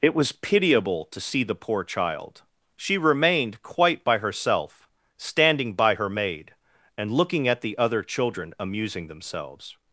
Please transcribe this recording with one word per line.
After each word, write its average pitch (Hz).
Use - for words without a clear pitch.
"It 156
was 151
pitiable 110
to -
see 135
the 104
poor 101
child. 82
She -
remained 151
quite -
by 117
herself, 98
standing 147
by 107
her 101
maid, 95
and 104
looking 139
at 120
the 110
other 117
children 95
amusing 98
themselves. 78